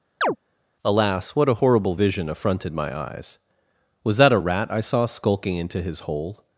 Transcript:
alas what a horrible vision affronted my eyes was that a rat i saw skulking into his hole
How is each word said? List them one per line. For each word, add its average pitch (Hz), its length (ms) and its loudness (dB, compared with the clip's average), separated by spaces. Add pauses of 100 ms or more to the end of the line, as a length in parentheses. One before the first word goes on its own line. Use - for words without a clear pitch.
(840)
alas 101 500 2
what 143 140 2
a 120 60 2
horrible 107 400 4
vision 92 360 0
affronted 92 460 -4
my 73 200 -4
eyes - 440 -10 (680)
was 110 140 2
that 135 140 8
a 113 60 4
rat 90 360 0
i 107 80 0
saw 117 260 0
skulking 101 500 -2
into 87 240 -4
his 80 200 -6
hole 80 440 -8 (140)